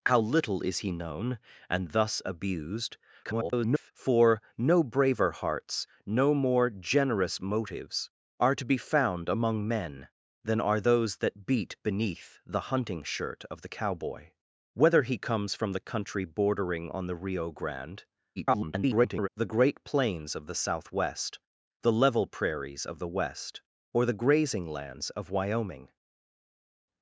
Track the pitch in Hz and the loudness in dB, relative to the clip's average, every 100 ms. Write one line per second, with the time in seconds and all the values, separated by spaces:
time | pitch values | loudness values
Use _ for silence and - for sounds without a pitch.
0 | - 123 110 151 - 95 - - 98 87 | 4 2 4 0 0 -2 -2 -2 -4 -4
1 | 82 76 117 120 - - - 90 87 110 | -6 -4 -4 -6 -10 -20 -4 -2 0 0
2 | 107 - - 87 98 87 76 110 117 - | 0 -2 -6 -6 -4 -4 -4 -6 -8 -12
3 | _ - - 113 117 123 113 143 - _ | _ -16 -4 -2 0 0 0 0 -2 _
4 | - 117 117 110 _ - 127 175 139 131 | 2 8 8 6 _ -2 4 4 4 2
5 | 135 120 90 82 85 76 - - - _ | 2 4 2 2 -2 -2 -6 -10 -10 _
6 | - 113 143 147 131 123 123 101 87 143 | -2 2 4 4 2 4 2 -2 0 2
7 | 139 107 90 - 95 107 110 78 73 - | 4 2 0 0 -2 -2 -2 -8 -6 -8
8 | - _ _ _ 123 139 120 127 - 151 | -8 _ _ _ 2 2 0 -2 2 2
9 | 120 87 85 107 113 110 104 117 82 69 | 2 0 0 2 2 0 0 -2 -4 -10
10 | 69 _ _ _ - 110 87 107 110 120 | -18 _ _ _ -2 0 2 2 4 4
11 | 113 - 107 107 101 127 87 - 107 98 | 2 0 -2 -2 -2 0 -2 -4 -2 0
12 | 110 85 - - - 92 - 131 113 85 | -2 -4 -12 -20 -4 -4 0 -2 -2 -6
13 | 76 - 80 - - 80 87 - 107 87 | -6 -6 -6 -8 -12 -12 -12 -6 -4 -2
14 | 78 67 78 _ _ _ _ - 160 160 | -6 -8 -14 _ _ _ _ 4 6 6
15 | 127 123 - 110 101 - 107 95 - 113 | 2 -4 -2 -2 -2 -2 -2 -4 -4 -6
16 | 101 101 90 80 101 101 90 85 82 87 | -4 -4 -4 0 2 2 -2 -4 -4 -6
17 | 90 87 95 92 82 76 78 67 71 98 | -4 -4 -4 -4 -6 -6 -6 -6 -10 -14
18 | - _ _ - - 104 80 98 98 113 | -18 _ _ -6 -2 -2 -2 0 2 2
19 | 120 - 98 - 110 110 135 - - 143 | 2 0 -4 -4 -2 2 2 0 -4 -2
20 | 123 85 76 80 76 85 - 85 - 95 | 0 -2 -8 -10 -8 -6 -4 -4 -4 -2
21 | 82 71 - - _ _ _ _ 117 113 | -2 -4 -10 -10 _ _ _ _ 2 4
22 | 131 117 98 - 92 76 69 71 - 80 | 4 4 -2 0 -2 -2 -8 -8 -10 -6
23 | 87 92 73 - - - _ _ _ 117 | -4 -2 -2 -6 -14 -16 _ _ _ 0
24 | 120 104 120 156 151 101 85 73 71 65 | 2 2 2 2 2 -2 -4 -8 -8 -10
25 | - - 98 95 98 113 104 67 67 _ | -10 -10 -4 -2 0 -2 -4 -8 -18 _
26 | _ _ _ _ _ _ _ _ _ _ | _ _ _ _ _ _ _ _ _ _